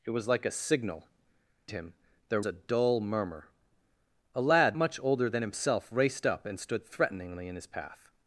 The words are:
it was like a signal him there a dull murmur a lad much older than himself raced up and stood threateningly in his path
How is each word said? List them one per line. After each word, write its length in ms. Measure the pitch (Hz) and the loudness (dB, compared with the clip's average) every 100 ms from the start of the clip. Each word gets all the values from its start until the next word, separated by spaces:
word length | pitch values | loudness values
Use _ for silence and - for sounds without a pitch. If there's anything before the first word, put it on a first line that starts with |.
it 60 | - | -4
was 160 | 117 107 | -4 2
like 180 | 123 | 2
a 60 | 110 | 0
signal 560 | - - 147 110 80 - _ _ _ _ _ - | -4 0 2 2 -6 -12 _ _ _ _ _ -10
him 220 | 95 85 _ _ _ _ | -10 -10 _ _ _ _
there 120 | 107 | 0
a 60 | 101 | 0
dull 500 | 90 - 120 123 120 | -6 -2 2 4 4
murmur 480 | 104 107 95 78 - _ _ _ _ _ _ _ _ | 2 -2 -2 -6 -16 _ _ _ _ _ _ _ _
a 60 | 127 | -2
lad 360 | 131 165 135 104 | 4 6 6 4
much 240 | 165 - | -2 0
older 280 | 135 131 123 | 0 2 2
than 120 | 117 | 0
himself 480 | 110 - 143 110 - | -2 -2 0 0 0
raced 340 | 117 135 - 131 | 0 0 2 -2
up 200 | 92 104 | -2 -6
and 140 | 95 | -10
stood 260 | - 113 - | -4 -6 -6
threateningly 640 | - 160 95 90 90 90 | -2 -2 0 -8 -8 -8
in 80 | 90 | -10
his 120 | - | -10
path 420 | 90 73 - - _ | -10 -10 -16 -20 _